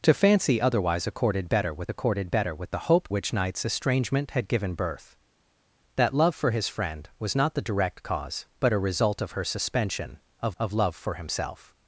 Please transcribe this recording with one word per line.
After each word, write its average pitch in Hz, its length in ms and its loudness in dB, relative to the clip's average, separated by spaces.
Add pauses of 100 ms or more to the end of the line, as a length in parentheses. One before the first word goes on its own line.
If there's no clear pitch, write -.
To 151 120 6
fancy 196 440 4
otherwise 90 460 2
accorded 95 420 0
better 90 280 0
with 87 160 -6
accorded 98 420 -2
better 92 280 0
with 87 160 -8
the - 180 -6
hope 175 180 4
which 101 240 -2
Knight's 95 320 -2
estrangement 135 680 0
had 120 180 -2
given 101 240 0
birth: 82 420 -4 (800)
that 123 180 2
love 156 220 4
for 127 160 0
his 113 160 -2
friend 78 500 -6
was 107 160 -4
not 139 220 2
the 135 60 0
direct 98 420 0
cause, - 440 -6 (120)
but 120 140 4
a 104 60 2
result 98 420 0
of 95 100 -4
her 92 140 -4
suspension 98 760 -4 (220)
of 110 180 -4
of 104 160 -2
love 101 240 2
for - 160 -6
himself. - 600 -8 (140)